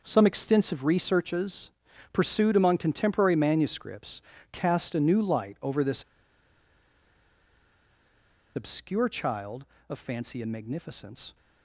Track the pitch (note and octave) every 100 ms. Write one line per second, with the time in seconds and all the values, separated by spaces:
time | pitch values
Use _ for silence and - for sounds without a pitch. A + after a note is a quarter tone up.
0 | - A3 G#3 - - G#3+ - C#3 C#3 F3
1 | - F3+ - F3 G3 - - _ _ -
2 | - - F3 - G#3+ G3 F3+ F3+ E3 -
3 | G#3+ G3+ F#3+ E3 D3 D#3+ D3 - G#2 G2
4 | - - - - _ - F3+ F3 - E3
5 | D3 G#3 G3+ C#3 G2+ G2 C3+ C#3 C3+ C3+
6 | - _ _ _ _ _ _ _ _ _
7 | _ _ _ _ _ _ _ _ _ _
8 | _ _ _ _ _ B2 - - - G3
9 | A#3+ - D3 G#2+ G2+ B2 - _ _ C3+
10 | - A#2+ A#2+ B2 A2+ A2 A2 D#3 - -
11 | G2+ G#2 - _ _ _